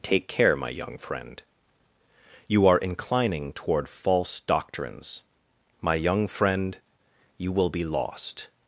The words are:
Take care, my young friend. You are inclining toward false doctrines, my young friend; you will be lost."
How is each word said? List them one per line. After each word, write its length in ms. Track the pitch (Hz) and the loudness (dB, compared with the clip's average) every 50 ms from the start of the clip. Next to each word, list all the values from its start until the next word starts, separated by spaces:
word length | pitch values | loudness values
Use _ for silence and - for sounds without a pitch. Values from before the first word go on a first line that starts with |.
| - | 0
Take 240 | - 98 92 - | 2 0 0 0
care, 280 | - - - 120 98 76 | -2 0 4 4 4 4
my 140 | 69 65 60 | 2 -2 -8
young 280 | 62 - 64 60 60 | -8 -8 -10 -10 -12
friend. 440 | - - - 71 65 60 60 60 - _ _ _ _ _ _ _ _ _ _ _ _ _ _ _ _ _ _ - - _ | -14 -8 -8 -8 -8 -8 -12 -18 -20 _ _ _ _ _ _ _ _ _ _ _ _ _ _ _ _ _ _ -20 -20 _
You 200 | - 104 104 98 | 2 4 8 8
are 100 | 95 90 | 8 6
inclining 720 | 90 - 92 90 - - - 123 127 123 107 87 76 73 69 - | 6 2 -2 -6 -6 -4 -2 0 0 2 0 -2 -4 -6 -8 -10
toward 360 | - - - 82 76 69 - | -8 -2 0 0 0 0 -6
false 520 | - - - 95 92 90 87 - - - | -16 -4 0 2 2 2 0 -2 -10 -10
doctrines, 800 | _ - - 78 - - - - 69 60 50 - - - - - _ _ _ _ _ _ _ _ _ _ _ _ | _ 0 0 0 0 -6 -10 -10 -8 -10 -10 -10 -10 -10 -12 -12 _ _ _ _ _ _ _ _ _ _ _ _
my 140 | - 82 82 | -2 0 0
young 320 | 80 80 87 92 104 107 | 2 2 2 2 2 0
friend; 500 | 98 - - 104 98 95 95 95 95 92 - _ _ _ _ _ _ _ _ _ _ _ | -2 0 2 2 2 2 0 -2 -4 -6 -10 _ _ _ _ _ _ _ _ _ _ _
you 140 | _ 87 92 | _ -6 -2
will 180 | 92 95 92 85 | 2 2 2 2
be 140 | 80 87 85 | 0 -2 -4
lost." 680 | 80 78 69 62 - - - - - - - - - _ _ _ | -2 -2 -4 -4 -4 -8 -10 -12 -12 -12 -12 -16 -18 _ _ _